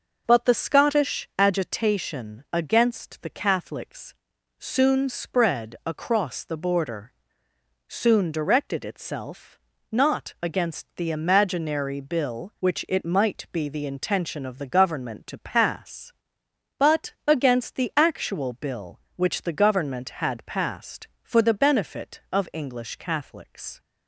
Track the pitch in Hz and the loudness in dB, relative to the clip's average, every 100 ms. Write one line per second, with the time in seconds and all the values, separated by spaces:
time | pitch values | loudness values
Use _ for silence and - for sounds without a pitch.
0 | _ _ - 233 - 240 - 277 294 294 | _ _ 4 4 4 0 4 4 6 2
1 | 277 - - - 202 196 185 - 220 202 | 0 -4 -8 2 2 2 -4 -2 0 0
2 | - 139 110 107 - 170 151 220 240 - | -4 -8 -8 -12 -4 -4 2 4 2 -2
3 | - - 156 - 202 190 - 139 - - | -16 -12 -12 -4 0 -2 -2 -8 -8 -16
4 | - _ _ _ _ _ - - 262 269 | -20 _ _ _ _ _ -4 2 4 4
5 | 269 - - 247 214 127 113 - - 160 | 0 -4 -2 2 2 2 -6 -8 -8 -8
6 | - 226 143 - - 156 175 175 151 107 | 0 0 0 -6 -8 -4 0 0 -2 -6
7 | 110 _ _ _ _ _ _ _ _ - | -12 _ _ _ _ _ _ _ _ 0
8 | 240 220 175 156 156 247 - 151 104 - | 4 4 4 0 2 2 0 -6 -6 -12
9 | - 135 113 165 - _ _ _ _ 220 | -8 -6 -6 -12 -20 _ _ _ _ 0
10 | 294 226 - - 175 185 170 - - - | 2 0 -8 -6 -4 0 -2 -4 -14 -6
11 | 165 156 160 190 202 175 160 147 139 139 | -4 -2 4 4 4 0 -2 -2 -2 -4
12 | 135 170 143 117 190 _ 185 - - 185 | -2 -2 -2 -4 -8 _ -2 -2 -2 -2
13 | 170 185 220 - - 165 147 147 143 139 | 2 2 2 -2 -6 -4 -4 -4 -4 -6
14 | - 196 170 156 131 131 139 180 190 147 | -2 -2 -2 -4 -6 -6 0 4 4 2
15 | 123 107 - 143 - 240 190 101 - - | -6 -8 -12 -14 -2 2 2 -2 -12 -18
16 | - _ _ _ _ _ _ _ 294 320 | -20 _ _ _ _ _ _ _ 4 4
17 | - _ - 294 262 247 - - 254 - | -2 _ 0 4 4 2 0 -4 0 2
18 | 302 - - 180 131 120 143 120 90 - | 2 0 -6 -2 -4 -4 -6 -6 -8 -14
19 | _ - 180 - - 151 208 202 147 127 | _ -2 0 0 -6 2 4 4 -2 -4
20 | 127 - 151 120 - 196 156 90 - - | -8 -4 -4 -4 -6 -4 -4 -6 -14 -18
21 | - _ _ 233 220 208 285 269 170 - | -20 _ _ 2 4 2 2 2 -2 -8
22 | - - _ 196 180 160 143 120 117 - | -12 -16 _ -2 -2 -6 -6 -8 -10 -10
23 | - 160 - 104 - - - - _ _ | -4 -6 -6 -16 -18 -16 -16 -16 _ _